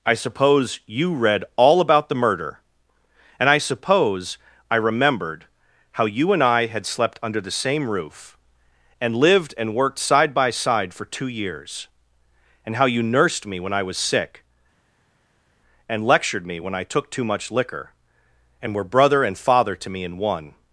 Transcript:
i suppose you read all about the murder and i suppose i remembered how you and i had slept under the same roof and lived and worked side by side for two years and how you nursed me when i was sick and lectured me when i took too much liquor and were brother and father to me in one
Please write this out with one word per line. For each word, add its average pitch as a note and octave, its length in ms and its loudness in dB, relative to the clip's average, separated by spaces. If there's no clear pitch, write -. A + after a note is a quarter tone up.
i A#2 120 4
suppose C3+ 720 2
you D#3+ 260 -2
read G#2+ 300 2
all C#3+ 220 8
about D3+ 300 4
the C#3 60 -2
murder G2 440 -2
and B2+ 80 2
i D3 120 6
suppose B2 800 0
i A#2 40 2
remembered A2+ 720 0
how A#2 140 0
you C3 280 -2
and D#3+ 100 2
i A#2+ 220 4
had G#2+ 220 -8
slept - 340 -2
under A2 180 -4
the F#2 120 -8
same C#3 360 -4
roof F2+ 480 -8
and A#2 160 -2
lived D#3+ 440 4
and A2 160 -4
worked C3 240 -2
side D3 340 2
by B2+ 160 0
side A2 460 -2
for G2+ 100 -12
two - 220 -10
years G2 600 -10
and A2+ 120 -6
how C3+ 80 4
you A#2 180 0
nursed C3+ 420 0
me G2 140 -8
when F#2+ 140 -6
i G2+ 100 -2
was F#2 140 -6
sick - 460 -4
and A2 180 -2
lectured A#2+ 400 2
me F2 140 -8
when F#2+ 140 -8
i F#2 100 -6
took - 260 -6
too B2+ 140 -6
much G#2 260 -6
liquor A2 440 -6
and G#2 140 -6
were G2+ 80 -2
brother C3+ 400 4
and G2 120 -2
father B2 400 2
to - 140 -14
me F#2 140 -8
in F2+ 140 -10
one E2+ 360 -4